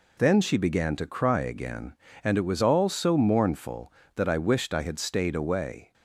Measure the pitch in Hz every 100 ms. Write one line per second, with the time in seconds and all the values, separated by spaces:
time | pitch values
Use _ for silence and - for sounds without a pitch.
0 | _ - 131 208 185 123 90 87 80 73
1 | 82 - 127 107 64 60 62 58 62 -
2 | - - 107 104 92 90 110 160 190 -
3 | 175 165 107 110 104 76 - 60 60 _
4 | _ - 90 80 85 127 - 82 76 76
5 | - 98 90 80 76 92 71 - - _